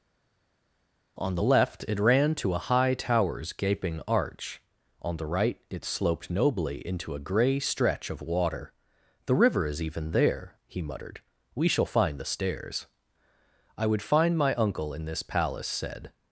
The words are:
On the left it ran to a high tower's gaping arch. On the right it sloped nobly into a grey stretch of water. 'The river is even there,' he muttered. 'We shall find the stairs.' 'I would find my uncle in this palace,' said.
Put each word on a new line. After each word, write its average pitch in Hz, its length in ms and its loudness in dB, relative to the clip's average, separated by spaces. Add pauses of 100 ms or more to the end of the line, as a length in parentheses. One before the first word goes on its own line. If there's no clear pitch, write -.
(1160)
On 92 180 0
the 90 80 2
left 123 440 4
it 101 120 -2
ran 135 360 4
to 92 180 0
a 87 60 0
high 127 340 2
tower's 98 580 0
gaping 92 560 -2
arch. - 540 -2 (400)
On 85 160 -2
the 80 80 -4
right 95 340 0 (100)
it 90 140 -8
sloped - 460 -2
nobly 90 580 0
into 85 280 -4
a 73 40 -6
grey 113 400 2
stretch - 520 -2
of 80 100 -6
water. 82 500 -2 (540)
'The 127 80 2
river 156 320 4
is 73 160 -2
even 80 300 -4
there,' 104 460 0 (100)
he - 140 -6
muttered. - 400 -8 (340)
'We 160 140 2
shall - 240 0
find 82 260 2
the - 120 -8
stairs.' - 540 -6 (920)
'I 110 80 2
would 107 140 2
find 165 360 2
my 143 160 2
uncle 85 400 0
in 80 120 -6
this 78 180 -4
palace,' 80 440 -2
said. - 440 -8 (200)